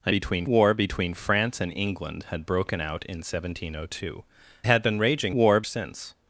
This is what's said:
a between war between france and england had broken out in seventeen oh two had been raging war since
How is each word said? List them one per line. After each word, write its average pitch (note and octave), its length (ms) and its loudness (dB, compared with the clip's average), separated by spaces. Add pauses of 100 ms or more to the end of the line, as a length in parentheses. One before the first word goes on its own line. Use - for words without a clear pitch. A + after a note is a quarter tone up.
a - 80 0
between F2+ 400 0
war G#2+ 320 6
between F#2 400 -2
france G#2+ 440 0
and F2 160 -4
england E2+ 540 -4
had D#2+ 160 -6
broken F#2 340 0
out D#2 260 -6
in E2 180 -10
seventeen E2+ 520 -6
oh D#2 120 -8
two - 360 -10 (420)
had A#2 160 6
been G#2+ 200 2
raging A#2 340 0
war G#2+ 340 6
since - 520 -8 (140)